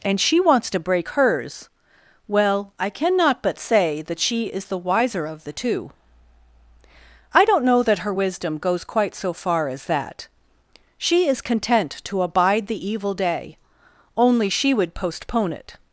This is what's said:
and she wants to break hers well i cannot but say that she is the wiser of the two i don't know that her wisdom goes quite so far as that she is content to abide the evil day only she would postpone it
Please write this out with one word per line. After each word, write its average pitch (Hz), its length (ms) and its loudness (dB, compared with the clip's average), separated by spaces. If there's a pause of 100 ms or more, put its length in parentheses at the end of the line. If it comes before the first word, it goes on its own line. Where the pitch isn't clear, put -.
and 196 160 0
she - 200 2
wants 311 320 4
to 185 80 0
break 175 300 -2
hers 165 600 0 (580)
well 202 520 0
i 190 100 -2
cannot 339 520 0
but 175 180 -2
say 165 440 2
that 170 160 -6
she 233 260 -2
is 196 200 -6
the 190 120 -6
wiser 180 480 -2
of 156 180 -12
the 147 100 -10
two 175 380 -4 (1400)
i 403 120 6
don't 370 200 2
know 247 180 4
that 208 160 2
her 196 140 -6
wisdom 185 480 -2
goes 180 260 -2
quite 214 300 -2
so 180 180 -4
far 165 360 -2
as 135 160 -8
that - 420 -4 (680)
she 349 300 2
is 269 140 0
content 226 640 0
to 190 180 -2
abide 190 440 2
the 196 200 -6
evil 202 280 -4
day 170 420 -4 (600)
only 240 320 4
she 277 240 0
would 185 220 0
postpone 185 580 -4
it - 240 -14 (160)